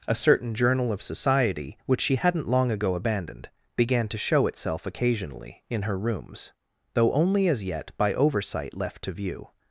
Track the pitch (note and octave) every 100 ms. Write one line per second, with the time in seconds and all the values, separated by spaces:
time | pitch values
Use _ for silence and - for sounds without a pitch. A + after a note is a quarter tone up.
0 | - A#2 - C#3+ A#2 A2 B2 C3 B2 G2+
1 | - - C#3+ C#3 A#2 D#2+ C#2 - - B2+
2 | - C3 F3+ E3+ F#2+ B2+ B2+ G#2 G2+ F2+
3 | A2+ G#2 E2+ A#1 - _ _ - A#2+ B2
4 | A2 G#2+ - D3+ G#2 - - E2 G2 -
5 | B2 A2 E2+ B1 A1+ - _ A2+ G2+ F#2+
6 | A2+ F#2+ A1+ - - _ _ _ _ -
7 | A#2 C#3+ F3+ G3 F#3+ A#2+ F#2 D#2+ - -
8 | G#2 - D3+ G#2+ - - C#2+ - F#2 -
9 | - F2+ G2 D2 - _ _